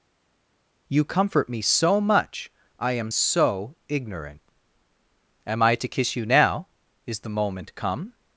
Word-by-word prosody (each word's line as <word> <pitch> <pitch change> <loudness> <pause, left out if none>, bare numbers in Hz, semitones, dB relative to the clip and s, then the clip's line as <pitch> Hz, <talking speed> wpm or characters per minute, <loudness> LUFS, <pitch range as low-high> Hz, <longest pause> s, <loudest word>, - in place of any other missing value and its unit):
"You 150 +2 +3
comfort 195 -1 0
me 115 -3 -6
so 175 - +4
much! 205 0 +1 0.3
I 125 0 -1
am 115 -2 -4
so 110 - +2
ignorant. 95 - -7 1.0
Am 110 +2 -2
I 115 +1 +6
to 125 +2 -5
kiss 130 -1 -1
you 115 -3 -4
now? - - +4 0.4
Is 115 -3 -6
the 110 - -10
moment 105 -4 -4
come?" 190 +10 -5
120 Hz, 135 wpm, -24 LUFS, 105-150 Hz, 1.0 s, I